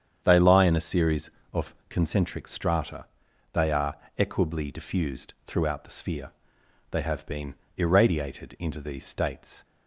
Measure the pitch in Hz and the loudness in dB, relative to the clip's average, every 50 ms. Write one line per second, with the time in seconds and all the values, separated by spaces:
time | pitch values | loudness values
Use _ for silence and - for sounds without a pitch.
0 | _ _ _ _ _ 95 90 87 90 90 92 95 95 87 82 82 - - - 87 | _ _ _ _ _ 6 6 8 8 8 8 8 6 6 4 2 0 0 0 2
1 | 82 80 80 76 - - _ _ _ _ - - 76 - - _ _ _ - 92 | 2 2 0 -2 -4 -8 _ _ _ _ -6 -6 -6 -6 -12 _ _ _ -2 -2
2 | 85 - - 104 90 - - 80 - - - - - 92 85 82 73 - 78 67 | -2 0 2 0 0 0 -4 -12 -10 -10 -10 -4 -2 0 0 0 -4 -6 -12 -14
3 | 62 _ _ _ _ _ _ _ _ _ - 85 80 80 76 73 73 73 - - | -16 _ _ _ _ _ _ _ _ _ -2 0 0 2 0 0 -2 -2 -6 -10
4 | - - _ - 104 - - - 92 78 82 80 76 73 - 80 - - - 92 | -20 -16 _ -2 -2 0 2 0 0 0 0 -4 -6 -6 -8 -10 -10 -4 -2 -2
5 | 80 71 65 62 - - - _ _ - - 92 80 76 73 73 - - - - | -2 -2 -4 -8 -12 -14 -16 _ _ -6 -2 0 0 0 -2 -4 -8 -12 -12 -8
6 | - - 82 71 67 67 _ _ _ _ _ _ _ _ _ _ _ _ - 82 | -6 -6 -6 -6 -8 -14 _ _ _ _ _ _ _ _ _ _ _ _ -4 -4
7 | 73 80 78 73 - - 76 73 73 71 65 _ _ _ _ - 90 82 90 98 | -2 -2 -4 -4 -6 -8 -8 -8 -6 -8 -10 _ _ _ _ -2 0 4 6 6
8 | 113 113 85 76 73 71 65 - 71 - - _ 85 82 73 78 69 73 69 67 | 6 4 2 -2 -4 -6 -8 -12 -16 -16 -10 _ -6 -6 -4 -6 -8 -8 -10 -8
9 | - - - - 85 73 69 - - - - - _ _ _ _ _ | -10 -10 -4 -4 -4 -4 -4 -10 -16 -18 -18 -18 _ _ _ _ _